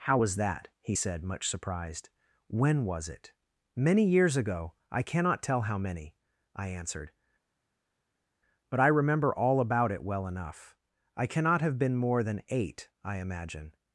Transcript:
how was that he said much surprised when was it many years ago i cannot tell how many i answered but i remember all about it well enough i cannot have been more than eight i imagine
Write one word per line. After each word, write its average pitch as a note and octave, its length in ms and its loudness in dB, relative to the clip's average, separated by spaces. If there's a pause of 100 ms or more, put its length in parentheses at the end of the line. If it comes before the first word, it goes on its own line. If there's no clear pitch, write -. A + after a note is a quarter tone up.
how C3+ 120 4
was G#2+ 220 2
that G2+ 320 -2 (100)
he G#2+ 160 -4
said F2+ 320 -4
much F#2 240 -6
surprised F2 600 -8 (380)
when C3+ 360 2
was E2 240 -4
it - 240 -16 (420)
many F3 300 4
years F3+ 320 4
ago F#2 380 -2 (180)
i B2+ 100 -2
cannot E3+ 400 0
tell B2 200 0
how G#2 160 -2
many F2+ 380 -6 (380)
i G2 140 -6
answered E2 440 -8 (1600)
but B2 120 0
i C3+ 80 8
remember D3 460 4
all C3 260 2
about A#2+ 300 2
it G2 120 -4
well G2 240 -4
enough F2+ 500 -10 (400)
i B2+ 80 -2
cannot D#3+ 380 0
have C#3+ 160 0
been B2+ 180 2
more B2 260 2
than G#2 260 -2
eight A2 420 -4 (120)
i G2 140 -6
imagine E2+ 580 -8 (200)